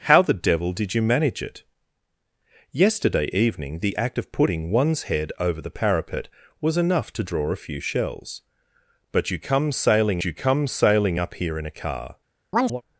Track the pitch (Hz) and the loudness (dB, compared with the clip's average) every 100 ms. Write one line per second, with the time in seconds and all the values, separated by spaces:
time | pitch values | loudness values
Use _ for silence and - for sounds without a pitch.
0 | - 156 180 98 90 82 87 92 104 117 | 8 6 6 0 2 2 0 -4 -2 0
1 | 113 127 151 - - - _ _ _ _ | 2 2 0 -4 -10 -12 _ _ _ _
2 | _ _ _ _ _ _ _ 131 202 - | _ _ _ _ _ _ _ 2 2 4
3 | 107 85 76 95 117 95 69 80 101 - | 0 2 0 0 0 0 -8 -2 -2 -2
4 | 123 - - - 147 82 82 110 151 160 | -2 -4 -6 0 0 0 0 0 2 -2
5 | - 78 78 - 90 80 80 - 110 87 | -2 -2 -2 -2 -2 -2 -8 -2 0 0
6 | - - - _ _ _ 156 160 170 175 | -2 -8 -8 _ _ _ -2 0 2 0
7 | - - 95 82 76 87 - 71 - 127 | -2 -6 -4 -2 -2 -4 -6 -8 -4 -2
8 | 90 - - - _ _ _ _ _ _ | -4 -6 -14 -18 _ _ _ _ _ _
9 | _ 92 - 87 - 139 151 139 - 107 | _ -2 0 -6 0 0 0 0 2 4
10 | 107 90 87 - 131 139 143 - 110 107 | 4 0 -2 -2 0 0 0 2 4 4
11 | 101 85 87 - 85 80 78 - 82 62 | 2 0 -4 -4 -4 -4 -8 -8 -8 -6
12 | 60 - _ _ _ 226 254 123 _ | -10 -16 _ _ _ -2 -2 -4 _